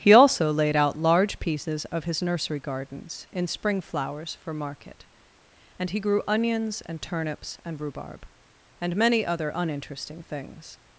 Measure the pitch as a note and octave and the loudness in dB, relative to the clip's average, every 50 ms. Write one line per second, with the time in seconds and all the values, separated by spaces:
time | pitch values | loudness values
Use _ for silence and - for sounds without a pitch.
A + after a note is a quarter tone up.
0 | - G3+ G#3 A#3 C#4 C4 - - E3 D3+ D3+ D3+ D3+ D3+ D3 D3 D3 D3 - D3+ | 10 10 12 12 10 10 6 2 0 0 2 2 2 4 4 4 2 2 2 2
1 | D#3+ D#3+ E3 F3+ G3 G3+ - - - E3+ D#3 D3 - E3 D#3 D3+ - - - E3 | 2 4 4 4 4 0 -2 -4 -2 -2 -2 -2 -4 -4 -4 -4 -6 -4 -6 -4
2 | - E3+ D#3+ - F3+ F3 F3 D#3+ - - D#3 C#3+ - D3 C3+ C3+ C3+ - C#3 - | -4 -4 -4 -2 -2 -2 -2 -2 -2 -4 -6 -6 -4 -6 -6 -6 -6 -8 -12 -14
3 | - D#3+ - - - - - F#3 F3+ E3+ - - - G#3 G3+ F#3+ - - - D3+ | -12 -12 -14 -14 -16 -8 -4 -4 -4 -4 -6 -4 -2 -2 -2 -2 -4 -4 -4 -4
4 | C3+ C#3 D3 D3 E3 E3 - - - E3+ D#3 D3+ D3+ C#3+ C#3+ - - - - _ | -4 -4 -6 -8 -10 -12 -14 -10 -10 -8 -6 -6 -6 -6 -8 -12 -16 -20 -20 _
5 | - _ _ _ - _ _ _ _ _ _ - - - - - F#3 F3 F3+ G#3+ | -20 _ _ _ -20 _ _ _ _ _ _ -20 -20 -20 -8 -6 -6 -4 -4 -2
6 | G3 G#3 G3+ G#3 - - G#3 A3 A#3 A#3 A3+ A3+ A3 A3 G#3 - - - E3 D#3 | 0 2 2 2 2 0 0 0 2 0 0 -2 -2 -4 -6 -8 -8 -10 -8 -8
7 | - - F3+ E3 D#3+ D#3 D3+ - - - - - - E3+ E3 C#3+ D3+ D3 C3 C#3 | -6 -4 -4 -2 -2 -4 -6 -8 -10 -14 -14 -12 -10 -10 -8 -6 -8 -8 -8 -8
8 | - - - - - - _ - _ _ _ _ _ _ _ - F3 F3 E3+ G3 | -12 -12 -12 -16 -16 -20 _ -20 _ _ _ _ _ _ _ -6 -4 -2 0 2
9 | A3+ A#3 A#3+ A3+ - - E3+ D#3 D#3 D3+ - F3 F3+ E3 D3 C#3+ - - C#3+ - | 2 4 4 2 0 -2 -2 -2 -2 -4 -2 -2 -2 -2 -2 -4 -8 -10 -12 -12
10 | - - D#3 F3 E3 - D#3 C#3+ C3 - - D3 D#3+ - - - _ _ _ | -12 -12 -12 -16 -12 -10 -10 -10 -10 -12 -14 -16 -18 -18 -20 -20 _ _ _